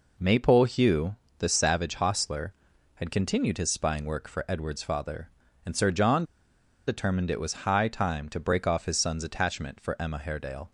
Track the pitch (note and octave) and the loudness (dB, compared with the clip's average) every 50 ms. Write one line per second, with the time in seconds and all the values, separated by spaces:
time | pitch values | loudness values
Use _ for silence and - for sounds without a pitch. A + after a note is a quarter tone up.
0 | _ _ _ _ F2+ F#2 A2 B2 - - B2+ A#2+ B2+ A#2+ - - B2 A#2 E2 D2 | _ _ _ _ 2 4 4 4 6 8 8 8 8 6 4 4 4 4 4 4
1 | D#2 F#2 G#2 _ _ _ _ _ - F2 - - - D#2 E2+ E2+ E2+ D#2+ - - | 2 -2 -6 _ _ _ _ _ -2 0 2 2 4 2 2 2 0 -4 -2 0
2 | F2+ F2+ G2 - - - D#2 D2 D#2 - - _ _ _ _ _ _ _ _ - | 0 0 0 -2 -4 -4 -4 -6 -6 -8 -10 _ _ _ _ _ _ _ _ -8
3 | - E2+ - G2 F#2+ - - B3 C#4 B2+ F2 - E2+ - - - - D#2 D#2 D2+ | -8 -2 0 -2 0 0 0 0 0 0 0 0 -2 -2 -2 0 -2 -2 -2 -2
4 | D2 D2+ D#2 D2+ - - - D#2+ - - F#2+ D#2+ D#2 D#2 D2 - - - D#2+ D2 | -4 -4 -6 -6 -6 -8 -8 -8 -4 -4 -4 -4 -4 -6 -6 -6 -4 -4 -4 -4
5 | C#2 - D2+ D#2 D#2+ - _ _ _ _ _ _ _ F2+ E2+ - G#2 G2 F2 F#2+ | -4 -6 -10 -10 -12 -16 _ _ _ _ _ _ _ -8 -2 0 0 2 2 4
6 | G#2 A2+ C3+ E3 E3+ - _ _ _ _ _ _ _ _ _ _ _ - A#2 - | 4 4 4 2 -2 -6 _ _ _ _ _ _ _ _ _ _ _ -6 -4 -2
7 | - G2 F#2 F#2 F2+ E2+ E2 - D#2 D#2+ - - - G2 G2 G2+ A2 A2+ - - | -2 0 0 0 0 0 -2 -4 -4 -6 -8 -6 -2 0 2 2 2 0 0 -2
8 | G#2 F2+ D#2+ D2+ D2 D2+ - F2 D#2 - F2+ F2+ - F#2 E2+ E2+ - - E2 - | -2 -2 0 -4 -6 -6 -8 -4 0 0 0 2 2 0 0 0 -2 -2 -2 -2
9 | - E2+ D#2+ D#2+ D#2+ D#2+ - - F#2 F2+ - - D2 C2+ - - - - - - | -2 -2 -2 -2 -6 -6 -2 -2 -2 -2 0 -4 -8 -10 -10 -8 -6 -6 -4 -4
10 | E2+ D#2+ D#2+ D2 D2 D#2+ D2+ D2 C2+ C2+ C2+ C2+ E2 - | -4 -4 -4 -6 -6 -6 -8 -6 -8 -8 -10 -10 -12 -12